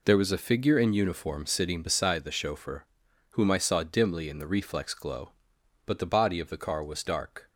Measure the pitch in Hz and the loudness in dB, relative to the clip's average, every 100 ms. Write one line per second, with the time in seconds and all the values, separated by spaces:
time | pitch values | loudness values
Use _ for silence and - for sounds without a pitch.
0 | - 101 98 95 - 120 135 151 117 101 | 6 4 4 -2 0 2 4 4 4 2
1 | 95 - 80 73 76 - 87 85 82 - | 0 -2 -6 -6 -4 -2 -2 -2 -2 0
2 | 95 85 73 - 76 73 - 71 _ _ | 2 0 -4 -6 -6 -6 -10 -12 _ _
3 | _ _ _ - 98 95 - 87 82 113 | _ _ _ 2 4 4 2 0 0 2
4 | 110 82 78 73 76 101 - 76 67 - | 2 0 -6 -8 -2 -2 -2 -6 -6 -8
5 | 73 64 78 _ _ _ _ _ - - | -8 -8 -10 _ _ _ _ _ -6 -4
6 | 87 107 110 85 78 78 - 78 76 76 | 0 2 2 0 -6 -8 -4 -4 -6 -8
7 | - 80 - - _ | -4 -4 -6 -16 _